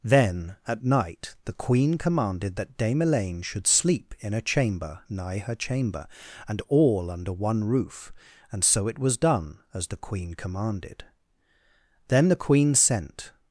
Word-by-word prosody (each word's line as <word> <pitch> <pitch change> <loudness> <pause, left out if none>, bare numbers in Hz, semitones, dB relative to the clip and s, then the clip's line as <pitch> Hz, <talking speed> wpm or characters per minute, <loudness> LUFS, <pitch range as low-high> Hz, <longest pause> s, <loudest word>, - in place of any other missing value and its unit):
Then, 95 -10 +3
at 115 -1 -5
night, 125 -10 -1
the - - -8
queen 135 +6 +1
commanded 100 - -2
that 135 - -8
Dame 120 +7 0
Elaine 95 - -1
should 95 +1 -4
sleep 175 -1 +4
in 105 -2 -8
a 110 +1 -3
chamber 95 - -2
nigh 95 -1 -7
her 115 +3 -7
chamber, 125 -1 -4 0.4
and 105 0 -6
all 130 - +4
under 90 +2 -8
one 105 +3 -2
roof; 120 -1 -3 0.4
and 95 - -8
so 100 +3 +6
it 115 - -5
was 130 -3 +1
done 95 - 0
as 90 -2 -5
the - - -10
queen 90 -4 -9
commanded. 100 +2 -8 1.0
Then 140 +8 +5
the 175 - +4
queen 145 0 +3
sent 115 - +3
110 Hz, 155 wpm, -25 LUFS, 95-130 Hz, 1.0 s, so